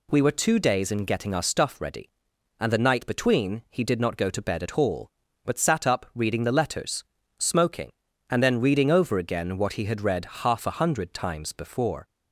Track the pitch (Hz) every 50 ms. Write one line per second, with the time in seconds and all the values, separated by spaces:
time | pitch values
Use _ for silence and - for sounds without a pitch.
0 | _ - - 147 139 147 - - - 220 226 226 170 131 101 95 95 - 107 104
1 | 101 - 101 - - 104 95 90 85 - - - 156 131 - - 78 73 - 57
2 | - _ _ _ _ _ _ _ _ _ _ _ 107 113 113 110 117 131 127 120
3 | - - 107 - - 240 226 147 101 92 104 113 _ _ _ - 117 - 123 113
4 | 120 117 - - 104 95 - - - - 87 82 87 - - - 147 110 80 62
5 | 53 _ _ _ _ _ _ _ _ - 123 - - - 160 160 - 131 123 -
6 | - - _ 120 117 110 110 117 117 120 127 156 147 - - - - - - -
7 | - _ _ _ _ _ _ _ - - - 170 175 170 - - 73 58 _ _
8 | _ _ _ _ _ _ 127 123 127 131 123 117 120 139 143 143 135 139 160 185
9 | 175 - 110 92 87 - 92 85 85 87 95 92 101 98 - - 107 101 113 104
10 | 101 101 92 90 87 - - - - 123 120 - - 101 - - 160 170 151 110
11 | 87 - _ - - 92 80 76 76 - - - - - - - 123 107 82 -
12 | - _ _ _ _ _